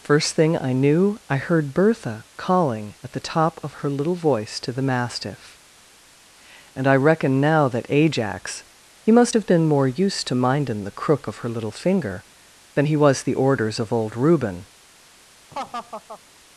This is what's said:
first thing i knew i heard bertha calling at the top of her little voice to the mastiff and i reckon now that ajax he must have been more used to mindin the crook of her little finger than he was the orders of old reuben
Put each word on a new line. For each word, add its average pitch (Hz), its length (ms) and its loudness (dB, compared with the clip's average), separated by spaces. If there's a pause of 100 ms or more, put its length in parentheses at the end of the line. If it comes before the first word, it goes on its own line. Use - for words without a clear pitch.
first - 320 0
thing 165 240 2
i 131 160 -2
knew 160 460 2 (100)
i 139 80 0
heard 147 380 -2
bertha 170 500 0 (100)
calling 123 680 -2
at - 80 -12
the - 80 -8
top - 460 -2
of 147 100 -10
her - 160 -6
little 143 240 -2
voice 143 460 -2
to - 120 -8
the 127 100 -4
mastiff - 760 -4 (1160)
and 131 100 -2
i 135 100 6
reckon 135 440 2
now 151 280 4
that 117 220 -4
ajax 135 760 -2 (360)
he - 100 0
must 233 240 6
have 214 140 0
been 165 240 2
more 139 180 4
used 180 400 -2
to 131 80 -2
mindin 123 480 0
the 98 80 -8
crook - 360 -2
of 107 100 -10
her 117 120 -6
little 110 220 -6
finger 135 540 -4 (480)
than 143 140 0
he 156 100 0
was 143 260 4
the 127 120 -2
orders 123 440 0
of 117 140 -4
old 110 240 -4
reuben 120 480 0 (1900)